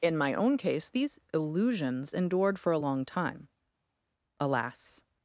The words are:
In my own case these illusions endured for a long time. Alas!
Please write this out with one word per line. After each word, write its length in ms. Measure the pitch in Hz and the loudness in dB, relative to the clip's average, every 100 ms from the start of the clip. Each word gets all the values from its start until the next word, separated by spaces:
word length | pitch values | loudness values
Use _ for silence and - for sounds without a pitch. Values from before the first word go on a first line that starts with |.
In 160 | 170 160 | 2 2
my 160 | 139 | 2
own 240 | - 226 277 | 2 2 2
case 320 | 180 139 - | 0 -2 -2
these 300 | 254 285 - _ | -2 -2 -6 _
illusions 800 | 160 156 160 233 220 139 127 139 | -2 0 0 0 0 -2 -2 -4
endured 440 | - 180 185 196 196 | -2 0 2 0 0
for 140 | 180 | 0
a 80 | 160 | 2
long 300 | 143 135 131 | 0 -2 -2
time. 420 | - 160 - 147 _ _ _ _ _ _ _ _ _ | -2 -4 -6 -18 _ _ _ _ _ _ _ _ _
Alas! 640 | 143 131 120 - - - _ _ | 0 0 -2 -8 -20 -20 _ _